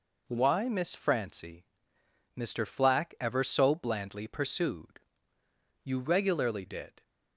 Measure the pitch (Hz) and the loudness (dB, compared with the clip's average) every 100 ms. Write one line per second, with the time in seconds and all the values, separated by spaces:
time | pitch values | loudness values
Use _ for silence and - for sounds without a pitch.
0 | _ _ _ 120 135 175 247 202 175 - | _ _ _ 2 4 4 0 -2 -2 -2
1 | - 123 92 - 85 85 _ _ _ _ | 0 0 0 -4 -6 -14 _ _ _ _
2 | _ _ _ - 117 - 110 - 131 131 | _ _ _ -6 -4 -2 -4 2 4 4
3 | 175 - 120 123 131 - 139 156 120 107 | -2 -6 -2 0 0 4 4 4 -2 -4
4 | 98 104 110 - 143 - 170 87 - - | -4 -8 -10 -4 -2 0 -2 -4 -12 -20
5 | _ _ _ _ _ _ _ _ 131 131 | _ _ _ _ _ _ _ _ -6 -4
6 | 127 180 196 165 123 107 92 87 76 - | 0 2 2 2 0 -2 -6 -8 -10 -16
7 | _ _ _ | _ _ _